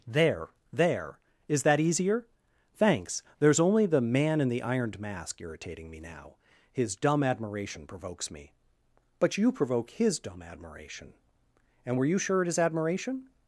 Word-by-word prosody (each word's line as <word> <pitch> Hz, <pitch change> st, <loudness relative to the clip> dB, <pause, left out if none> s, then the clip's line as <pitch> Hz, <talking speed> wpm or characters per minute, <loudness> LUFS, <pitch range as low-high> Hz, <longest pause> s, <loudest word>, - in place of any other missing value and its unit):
"There! 120 Hz, -, +2 dB, 0.2 s
There! -, -, 0 dB, 0.3 s
Is 150 Hz, -3 st, +1 dB
that 150 Hz, -1 st, +5 dB
easier?" 185 Hz, +8 st, +1 dB, 0.5 s
"Thanks! 195 Hz, -, +1 dB, 0.2 s
There's 150 Hz, +1 st, +6 dB
only 205 Hz, +6 st, +5 dB
the 155 Hz, -8 st, +3 dB
Man 145 Hz, +6 st, +2 dB
in 130 Hz, -, +1 dB
the 120 Hz, +1 st, -2 dB
Ironed 120 Hz, -4 st, -3 dB
Mask 100 Hz, -7 st, -9 dB
irritating 80 Hz, -1 st, -13 dB
me 80 Hz, -, -16 dB
now. 80 Hz, -3 st, -17 dB, 0.3 s
His 115 Hz, -7 st, -2 dB
dumb 145 Hz, +5 st, +2 dB
admiration 105 Hz, -, -4 dB
provokes -, -, -9 dB
me." 70 Hz, 0 st, -18 dB, 0.7 s
"But 175 Hz, +1 st, +2 dB
you 230 Hz, +5 st, +4 dB
provoke 125 Hz, -, -2 dB
his 225 Hz, -, +1 dB
dumb 90 Hz, -5 st, -14 dB
admiration. 85 Hz, -3 st, -16 dB, 0.7 s
And 125 Hz, 0 st, -2 dB
were 130 Hz, -, +1 dB
you 175 Hz, +7 st, +2 dB
sure 190 Hz, -1 st, +1 dB
it 175 Hz, -, -3 dB
is 170 Hz, -, -1 dB
admiration?" 170 Hz, +11 st, -1 dB
130 Hz, 155 wpm, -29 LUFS, -, 0.7 s, There's